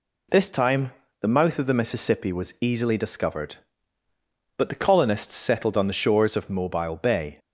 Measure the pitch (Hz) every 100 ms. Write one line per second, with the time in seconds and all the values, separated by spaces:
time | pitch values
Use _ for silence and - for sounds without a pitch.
0 | _ _ _ 196 - - 123 135 131 -
1 | _ _ 104 131 165 151 131 123 113 110
2 | - 113 101 90 92 - 120 117 120 110
3 | 104 - 85 80 73 - _ _ _ _
4 | _ _ _ _ _ - - - - 190
5 | 123 104 - - - 113 113 101 98 95
6 | 120 107 107 104 - 95 90 85 82 82
7 | 123 101 76 - _